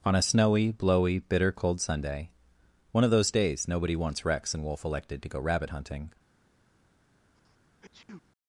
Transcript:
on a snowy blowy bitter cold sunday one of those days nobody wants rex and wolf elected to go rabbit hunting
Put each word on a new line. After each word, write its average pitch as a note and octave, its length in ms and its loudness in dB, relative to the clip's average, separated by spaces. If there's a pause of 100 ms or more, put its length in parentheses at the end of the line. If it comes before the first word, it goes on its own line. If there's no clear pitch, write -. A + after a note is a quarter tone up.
on F#2+ 120 2
a F#2 60 6
snowy G#2+ 520 4
blowy F#2 480 2
bitter F#2 320 2
cold F2+ 300 -2
sunday D2 500 -6 (600)
one A#2 140 2
of A#2 60 2
those G#2+ 200 4
days F2+ 380 0
nobody E2+ 260 0
wants D#2+ 300 -4
rex D#2 300 -2
and D#2 80 -6
wolf D2+ 200 -8
elected C#2+ 400 -6
to - 60 -12
go C#2+ 100 -8
rabbit D#2+ 320 -2
hunting C#2+ 440 -12 (2250)